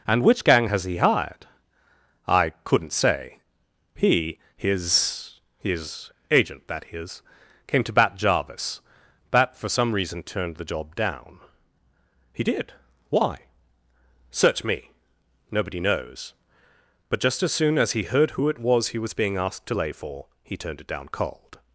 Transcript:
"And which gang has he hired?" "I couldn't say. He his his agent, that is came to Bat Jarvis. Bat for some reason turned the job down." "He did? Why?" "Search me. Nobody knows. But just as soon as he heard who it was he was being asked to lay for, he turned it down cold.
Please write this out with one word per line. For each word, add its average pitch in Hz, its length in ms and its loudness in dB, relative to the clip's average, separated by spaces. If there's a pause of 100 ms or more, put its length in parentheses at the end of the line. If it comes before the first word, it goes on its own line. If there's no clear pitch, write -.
"And 120 160 2
which 226 200 4
gang 120 240 6
has 98 180 0
he 90 120 -4
hired?" 123 480 0 (800)
"I 90 260 4 (120)
couldn't 85 300 0
say. 71 480 -2 (520)
He 85 460 0 (160)
his - 880 -2 (160)
his 82 520 -6 (220)
agent, 107 360 0
that - 260 -10
is 82 280 -10 (460)
came 127 160 0
to 107 100 -6
Bat 113 220 4
Jarvis. 92 680 -2 (480)
Bat 123 260 2
for 104 140 -6
some 120 220 0
reason 87 320 -4
turned 87 320 -6
the 82 160 -10
job 78 240 -6
down." 87 440 -4 (960)
"He 117 100 -4
did? 277 280 -2 (380)
Why?" 170 360 0 (840)
"Search - 320 2
me. 98 280 -2 (600)
Nobody 92 300 -2
knows. 73 520 -2 (760)
But 113 100 -2
just 127 240 0
as 165 100 -2
soon 156 240 2
as 120 140 2
he 107 120 -2
heard 143 280 2
who 143 180 0
it 151 80 -4
was 117 320 2
he 117 80 -6
was 110 160 -4
being 101 220 0
asked 95 320 -4
to 117 80 -2
lay 80 180 -2
for, 69 360 -10 (160)
he 98 120 -8
turned 76 240 -8
it - 100 -18
down 69 200 -8
cold. - 520 -6 (160)